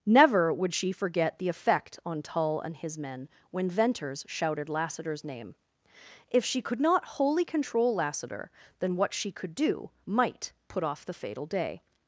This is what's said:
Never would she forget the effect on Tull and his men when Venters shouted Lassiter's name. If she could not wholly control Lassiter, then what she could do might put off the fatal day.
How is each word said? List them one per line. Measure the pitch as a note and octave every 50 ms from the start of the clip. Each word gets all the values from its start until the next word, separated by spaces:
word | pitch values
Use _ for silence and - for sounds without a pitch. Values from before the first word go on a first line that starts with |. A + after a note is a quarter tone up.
| _
Never | G#3 A3 C4 D#4 D4 A3+ F#3 E3+ E3
would | D3 C#3+ F#3 F3+ E3+
she | - - F#3
forget | F#3 - G3+ F3+ D#3+ F3 D#3+ D#3+ -
the | - F#3 F3+
effect | E3 - - A#3 G3 - - - - - _
on | F3+ E3 D3+ C#3+
Tull | - - E3 D#3+ D#3 D#3 D#3
and | - D#3+ E3
his | C3+ - D#3+ D#3
men | D#3 D3 C3+ C3 B2+ C3 - _ - _ _
when | - F#3 F#3 F#3
Venters | F3 G#3 A3 B3 A#3+ - D3+ C#3 C3+ D3 -
shouted | - - - E3+ D#3+ D#3 C#3+ D3
Lassiter's | D#3 D3+ D#3 E3 D#3 - - D#3 D#3+ D3+ D3 -
name. | D3+ C3+ A#2 A2 G2 - _ _ _ _ _ _ _ _ - - - - - _ _
If | - B3 -
she | - - C4
could | - - A#3 A3
not | C#4+ D#4+ F4+ - -
wholly | - - - C#4 C#4 D4+ E4+ F4
control | - - D#4 C#4 - - A#3 A#3+ B3 A3+
Lassiter, | F#3 D3+ C#3+ D3+ - - - G#2 G2+ - - _ - - - _ _
then | F3+ F#3 F3+
what | F3 F#3+ - -
she | - - G3+
could | - - - E3+ E3
do | - D4+ C4+ E3+ - - - _ _ _
might | - G3 A#3 B3+ E3 - - - - _ _ _ _
put | - G3 E3+
off | D3+ D3 - -
the | - F3
fatal | - - G#2 G#2+ B2+ C#3+
day. | D#3+ G3+ F#3+ D#3+ F2+ E2+ - _ _ _ _ _